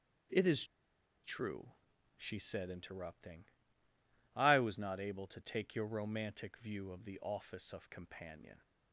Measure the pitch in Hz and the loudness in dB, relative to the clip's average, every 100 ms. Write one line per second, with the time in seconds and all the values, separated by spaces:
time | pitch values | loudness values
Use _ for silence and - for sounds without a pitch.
0 | _ _ _ - 175 143 - _ _ _ | _ _ _ 6 8 6 2 _ _ _
1 | _ _ - - 110 64 - - _ _ | _ _ -10 -4 -2 -4 -10 -18 _ _
2 | _ _ - 107 - 104 92 90 - 95 | _ _ -6 -2 -2 -2 -2 -6 -8 -6
3 | 87 - - 82 98 _ _ _ _ _ | -8 -10 -14 -14 -18 _ _ _ _ _
4 | _ _ _ 113 139 143 117 98 101 95 | _ _ _ 4 8 8 6 0 -2 -2
5 | 101 98 98 - - 113 101 113 107 110 | -2 -4 -6 -8 -4 -4 -2 -4 -2 -2
6 | 104 110 107 - 101 - 110 104 95 92 | -2 -2 -2 -6 -10 -10 -6 -6 -6 -8
7 | 107 95 - 104 - 92 - 90 - - | -8 -6 -4 -4 -6 -6 -6 -6 -10 -12
8 | 87 - 82 78 - - _ _ _ | -12 -12 -12 -12 -16 -20 _ _ _